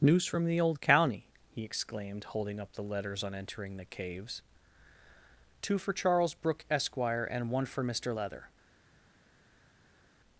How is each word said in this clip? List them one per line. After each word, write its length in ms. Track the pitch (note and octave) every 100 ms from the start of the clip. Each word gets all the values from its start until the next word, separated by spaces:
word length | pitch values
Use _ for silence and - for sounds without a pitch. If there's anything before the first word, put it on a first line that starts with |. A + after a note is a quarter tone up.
"News 240 | C#3 F3+
from 220 | - E3+ E3+
the 120 | E3+
old 220 | E3 D#3
county!" 440 | - D3 D#3+ G2 - _ _
he 160 | -
exclaimed, 600 | A2 - - A2 G2+ G2+
holding 360 | - A2 G#2 G#2
up 140 | G2+
the 80 | -
letters 420 | G#2 G2+ G2+ G2
on 120 | G2+
entering 420 | F#2+ F#2+ - G2 F#2+
the 80 |
caves. 560 | F#2 - F#2 F2+ G2 - _ - _ _ - - - - - - _ _
"Two 160 | - G3+
for 160 | -
Charles 420 | F#3+ F#3 F3 E3+
Brooke, 300 | - D#3+ D3+ -
Esquire, 540 | D3 - - A#2+ A#2
and 260 | A#2 B2 A#2
one 160 | B2+ C3+
for 160 | -
Mister 320 | B2 A#2 B2+
Leather!" 380 | A2 G2+ C2+ - _ _ _ _ _ _ _ _ _ _ _ _ _ _ _ _ _ _